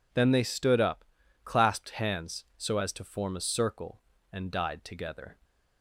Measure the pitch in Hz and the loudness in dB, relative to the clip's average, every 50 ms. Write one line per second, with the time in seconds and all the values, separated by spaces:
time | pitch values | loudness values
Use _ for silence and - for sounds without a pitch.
0 | _ _ _ 123 123 127 131 127 117 - - - - 131 127 113 110 92 78 _ | _ _ _ 4 6 6 6 4 2 0 -4 0 4 4 6 6 4 2 0 _
1 | _ _ _ _ _ _ _ _ _ - - 120 113 110 101 - _ - - - | _ _ _ _ _ _ _ _ _ -2 4 4 4 4 4 -2 _ -12 -6 -2
2 | 113 107 98 85 82 87 - - - _ _ _ - - 110 104 98 95 - - | -2 -2 -2 -4 -6 -10 -12 -14 -14 _ _ _ -4 -2 0 0 0 -2 -6 -10
3 | 98 - - 104 101 95 92 85 - - - - 117 107 - - 85 82 - _ | -14 -8 -4 -4 -2 -2 -4 -4 -4 -4 0 0 0 0 -2 -6 -12 -12 -12 _
4 | _ _ _ _ _ _ - 95 95 92 87 95 85 78 78 76 _ - 92 87 | _ _ _ _ _ _ -10 -8 -8 -4 -2 -2 -2 -2 -4 -8 _ -16 -12 -10
5 | 87 80 78 - 65 - - _ _ _ _ _ _ _ _ _ | -10 -10 -10 -12 -16 -18 -20 _ _ _ _ _ _ _ _ _